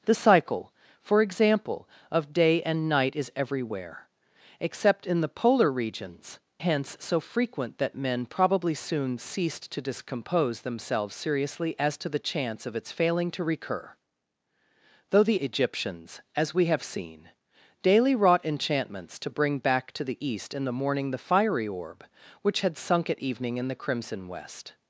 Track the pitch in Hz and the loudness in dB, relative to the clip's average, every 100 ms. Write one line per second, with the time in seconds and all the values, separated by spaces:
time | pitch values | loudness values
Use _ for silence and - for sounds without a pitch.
0 | - 220 226 180 - 98 - _ _ _ | 2 4 8 8 6 -6 -6 _ _ _
1 | - 208 214 - 214 214 160 90 - - | 2 4 4 4 4 4 0 -8 -10 -20
2 | _ 165 147 156 160 165 165 160 160 143 | _ -2 0 4 4 4 2 -2 2 2
3 | 131 151 131 - 131 139 117 101 87 73 | 2 -2 -6 -4 -2 -2 -4 -6 -8 -14
4 | - _ _ _ - - 170 - 208 196 | -20 _ _ _ -20 -8 -6 2 2 2
5 | - 175 156 - 233 262 170 127 113 - | 0 0 0 2 2 4 4 2 -2 -4
6 | 95 85 - - _ _ 180 147 143 - | -12 -12 -20 -20 _ _ 0 0 -2 -12
7 | - 170 - 233 240 - 117 - 135 - | -2 -2 0 -2 -2 -2 -6 -2 -4 -2
8 | 135 123 120 - 185 190 170 151 - 156 | -2 -2 -4 2 2 4 0 -4 -2 -2
9 | 131 123 - - 170 - - - 135 123 | -2 -4 -6 -4 -4 -4 -10 -8 -6 -8
10 | - 123 - 175 135 113 127 117 - 117 | -8 -8 -2 0 0 -2 -6 -8 -2 -2
11 | 104 - 160 143 143 - 165 - 147 - | -2 -6 -2 -2 -2 -4 -6 -2 -2 -2
12 | 165 143 - 160 123 110 123 110 - - | -6 -4 -4 -4 -4 -4 -6 -6 -8 -2
13 | 165 170 175 180 160 156 - 107 - - | 0 0 -2 -2 -4 -4 -4 -6 -6 -20
14 | _ _ _ _ _ _ _ _ _ _ | _ _ _ _ _ _ _ _ _ _
15 | _ 196 214 202 139 - 123 - 110 85 | _ 4 4 2 -2 0 -2 -2 -8 -8
16 | 82 - _ - 156 175 170 151 - 107 | -16 -20 _ -4 -2 0 2 0 -2 -10
17 | 85 80 82 _ _ _ _ _ 185 208 | -10 -14 -20 _ _ _ _ _ 4 4
18 | 262 254 196 175 160 147 - 143 120 95 | 4 4 6 4 2 -4 -2 -2 -2 -10
19 | 87 - 143 123 147 143 135 131 - - | -12 -10 -8 -2 0 0 0 0 -2 -8
20 | 131 117 147 104 - 143 135 123 139 139 | -6 -6 -6 -6 -8 -6 -4 -2 -2 -2
21 | 139 131 - 185 220 147 107 92 82 - | -4 -8 0 2 2 0 -2 -6 -8 -14
22 | - _ - - 202 - 190 160 - 175 | -20 _ -20 -4 -4 0 -2 -4 0 0
23 | 170 160 135 120 123 123 131 131 - 123 | 0 -4 -4 -4 -4 -4 -4 -6 -4 -4
24 | 110 104 92 85 71 - - _ | -4 -10 -8 -12 -12 -16 -18 _